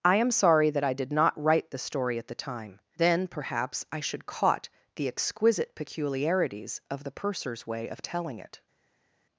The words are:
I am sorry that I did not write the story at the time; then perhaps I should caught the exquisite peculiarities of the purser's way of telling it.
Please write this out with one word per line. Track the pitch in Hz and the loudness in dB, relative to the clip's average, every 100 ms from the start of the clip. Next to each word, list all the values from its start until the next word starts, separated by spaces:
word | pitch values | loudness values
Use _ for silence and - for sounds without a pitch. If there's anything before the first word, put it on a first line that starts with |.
I | 180 | 4
am | 202 247 | 4 2
sorry | - 185 156 151 | 4 6 6 6
that | 147 | 2
I | 139 | 0
did | 135 131 | 0 0
not | 151 160 | 4 2
write | - 151 160 - | 4 2 2 2
the | 127 | -10
story | - 139 123 117 | -4 -2 -2 -2
at | - | -6
the | |
time; | 120 - 120 107 95 _ - | -10 -8 -8 -10 -16 _ 0
then | 170 170 185 | 2 2 0
perhaps | - 139 123 127 - - | -6 -4 -2 -2 -6 -8
I | 156 | -6
should | - 139 | -6 -6
caught | - - 185 - - _ _ | -8 0 2 2 -4 _ _
the | - 135 | -4 -4
exquisite | - - - 226 202 - | -2 -6 2 2 4 -4
peculiarities | - 151 - 147 135 147 185 151 104 110 - _ | -6 -8 -4 -2 0 2 2 0 -2 -10 -12 _
of | 139 | -8
the | 143 | -6
purser's | - 202 196 139 117 - | -4 -4 -4 -6 -6 -6
way | 113 117 | -4 -4
of | - | -8
telling | - 175 170 110 | -6 -4 -4 -8
it. | - - _ _ _ _ _ _ _ | -12 -18 _ _ _ _ _ _ _